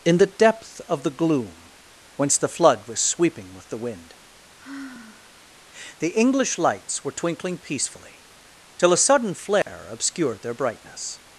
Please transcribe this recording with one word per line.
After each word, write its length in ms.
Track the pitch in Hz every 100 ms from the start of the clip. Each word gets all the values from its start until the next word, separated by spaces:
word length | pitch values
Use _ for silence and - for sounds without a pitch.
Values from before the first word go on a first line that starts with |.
In 140 | 170 175
the 80 |
depth 560 | 190 - 220 220 - - -
of 160 | 160
the 80 | 156
gloom 600 | 131 165 147 104 85 - - - - -
whence 220 | - 143 -
the 120 | 139
flood 400 | - 165 113 107
was 120 | 110
sweeping 520 | - - 170 - 92
with 160 | 92 -
the 80 | 117
wind, 380 | 120 98 78 - - - - - 262 277 269 247 220 - - - - - - - - -
the 100 | 160
English 480 | 220 240 269 254 -
lights 480 | 151 104 - - 143
were 60 |
twinkling 460 | - 170 160 185 175
peacefully, 720 | - 143 - - - - - - - - - -
till 140 | 175
a 60 | 175
sudden 360 | - 277 226
flare 540 | 160 - 202 - 85 85
obscured 540 | 113 - - 147 101
their 120 | 117
brightness. 680 | 120 131 101 - - - - -